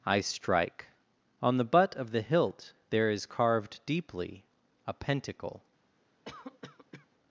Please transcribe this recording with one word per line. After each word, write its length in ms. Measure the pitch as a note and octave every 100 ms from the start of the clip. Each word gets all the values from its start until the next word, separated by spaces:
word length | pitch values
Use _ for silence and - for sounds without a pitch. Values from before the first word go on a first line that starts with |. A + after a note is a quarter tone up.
I 180 | F#2+ G2+
STRIKE. 640 | - - - F2+ F2 - - _ _ _ _ _
On 140 | B2 B2+
the 120 | A#2
butt 240 | E3+ G3
of 140 | - A#2
the 140 | A2+
hilt 500 | G#2+ E3 A2+ - - _ _
there 220 | A2 A2
is 160 | G#2 -
carved 540 | - A#2 A2+ G#2 -
deeply 600 | - D#3+ - F2+ F2 F#2 _ _ _ _ -
a 60 |
Pentacle. 720 | - - C#3 - - - - _ _ _ _ _ _ - - C4+ _ - _ - C#3+ _ _ _